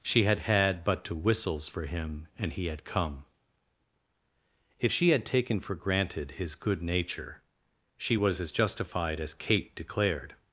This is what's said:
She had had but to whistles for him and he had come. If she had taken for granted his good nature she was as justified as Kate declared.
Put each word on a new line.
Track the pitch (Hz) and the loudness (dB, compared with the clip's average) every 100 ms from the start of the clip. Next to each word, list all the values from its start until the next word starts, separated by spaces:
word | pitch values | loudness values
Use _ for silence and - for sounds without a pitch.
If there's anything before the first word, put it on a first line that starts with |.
She | - 120 | 4 4
had | 104 104 | 6 2
had | - 101 98 87 | 4 4 4 2
but | 85 90 | 0 0
to | - | -2
whistles | 82 85 - 95 78 - | 0 2 2 0 -4 -4
for | 85 78 | -6 -4
him | 85 80 76 78 - | -4 -4 -8 -12 -6
and | 90 | -6
he | 78 87 | -4 -6
had | 73 | -6
come. | - - 82 69 - _ _ _ _ _ _ _ _ _ _ _ _ _ _ _ | -4 -2 -2 -6 -16 _ _ _ _ _ _ _ _ _ _ _ _ _ _ _
If | 120 | 0
she | - 175 | 4 4
had | 139 - | 4 2
taken | 127 123 104 | 0 2 -2
for | - | -2
granted | 90 98 95 90 - 69 | -6 0 2 0 -4 -8
his | - 85 | -6 -6
good | - 107 92 | -4 -2 -2
nature | 85 90 85 - 67 - _ _ _ _ _ _ | 0 0 -2 -8 -10 -16 _ _ _ _ _ _
she | - | -2
was | 113 101 87 | 2 2 2
as | 85 | -2
justified | - 107 - - 90 82 78 | 2 0 0 -4 -2 -2 -2
as | 78 | -6
Kate | - - 104 - | -8 0 0 0
declared. | - 85 - 101 76 65 - _ | -12 -6 0 0 0 -8 -18 _